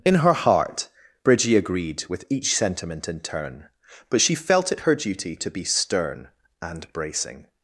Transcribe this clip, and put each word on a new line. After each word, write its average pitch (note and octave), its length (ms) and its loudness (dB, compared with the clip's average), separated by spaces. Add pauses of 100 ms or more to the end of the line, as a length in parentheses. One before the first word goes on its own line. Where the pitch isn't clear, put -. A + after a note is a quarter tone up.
In F#3+ 120 6
her E3+ 180 6
heart - 560 2 (340)
Bridgie A#2 320 6
agreed F2 520 0
with F2+ 220 -8
each C3+ 260 -2
sentiment F2 520 -4
in E2 120 -8
turn, C#2+ 480 -10 (400)
but A#2 140 2
she E3+ 120 2
felt F3+ 380 2
it - 80 -4
her D3+ 160 2
duty F#2 400 -6
to - 140 -8
be F#2 140 -8
stern C#2+ 640 -2 (340)
and E2 320 -12
bracing. D2+ 520 -8 (180)